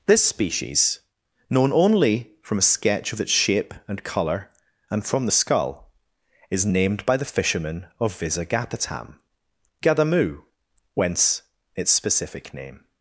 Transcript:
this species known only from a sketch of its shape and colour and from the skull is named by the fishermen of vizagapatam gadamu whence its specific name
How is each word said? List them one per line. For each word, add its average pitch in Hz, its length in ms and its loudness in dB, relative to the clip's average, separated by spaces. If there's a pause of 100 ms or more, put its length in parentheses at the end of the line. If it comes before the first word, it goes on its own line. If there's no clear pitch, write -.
this 214 180 6
species - 760 -2 (500)
known 131 220 4
only 156 600 4 (100)
from - 160 -2
a 95 60 0
sketch - 500 0
of 107 80 -6
its - 100 -4
shape - 420 0 (140)
and 101 160 -8
colour 87 460 -4 (420)
and 104 140 -4
from 131 220 -2
the 104 60 -2
skull - 600 -2 (600)
is 95 140 -2
named 95 400 0
by 127 120 2
the 139 80 -4
fishermen 82 640 -4 (120)
of 110 200 0
vizagapatam 85 1000 -6 (640)
gadamu 151 600 2 (520)
whence - 480 0 (320)
its 92 160 -2
specific - 640 -4
name 67 320 -14 (140)